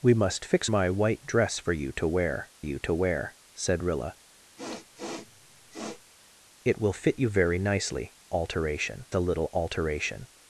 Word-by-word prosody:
"We 120 -1 +9
must 95 -4 +1
fix 180 -11 +3
my 100 -5 +3
white 105 +4 +1
dress - - +3
for 85 - 0
you 70 -5 -3
to - - -1
wear 85 0 0
you 70 -3 -5
to 85 - -1
wear," 90 -4 0 0.2
said 90 -2 0
Rilla. 90 -2 -2 2.5
"It - - +3
will 105 -2 +2
fit - - +1
you 125 -3 +3
very 90 -4 +4
nicely 100 +1 -1
alteration 80 -3 -2
a 90 - +3
little 90 -2 0
alteration." 80 -3 -2
90 Hz, 145 wpm, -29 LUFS, 80-100 Hz, 2.5 s, We